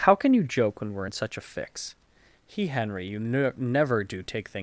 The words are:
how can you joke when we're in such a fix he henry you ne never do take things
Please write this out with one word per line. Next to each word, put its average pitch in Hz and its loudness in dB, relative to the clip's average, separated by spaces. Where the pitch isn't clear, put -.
how 196 10
can 269 4
you 233 6
joke 120 0
when 104 -6
we're 98 -6
in 95 -6
such - -6
a 107 -10
fix - -12
he 202 -4
henry 107 -4
you 101 -6
ne 123 0
never 127 2
do 92 -8
take - -8
things - -12